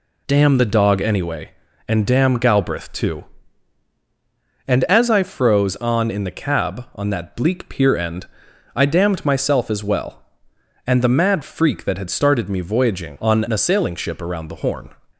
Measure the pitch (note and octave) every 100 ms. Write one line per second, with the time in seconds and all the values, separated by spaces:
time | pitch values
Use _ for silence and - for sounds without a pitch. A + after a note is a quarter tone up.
0 | _ _ - C#3+ D3 C3 A#2 G#2 G2+ G2
1 | F#2 G#2 E2+ D#2+ D#2 _ _ _ - A2
2 | G#2 B2+ C3+ B2 A#2+ G#2 F2 D#2 - -
3 | G2+ D#2 - - _ _ _ _ _ _
4 | _ _ _ _ _ _ - C3 - G3+
5 | A#3+ G#3 F#3 - B2 G#2 G2+ - A#2 A#2
6 | A2+ G2+ F#2+ - - C#3 F2 G2+ - -
7 | G2+ F#2+ E2+ - D3 F3+ - - C3+ E2+
8 | F2 E2+ - _ - _ _ - C#3+ E3+
9 | G3+ F#3+ D3+ C3+ - C#3 - G#2 G#2 F#2
10 | - - _ _ _ _ _ _ - B2+
11 | A#2+ C3 F#3+ F#3 - - D#3+ - - F#2
12 | F#2 - C#3+ C3+ G2 F#2+ F2 A2 B2+ F2+
13 | D#2 C#2+ A2+ A2 G#2+ A2 - C3+ A#2 E2+
14 | - D#2+ E2+ E2+ D#2+ D#2+ C3 C#2+ G#1 -
15 | _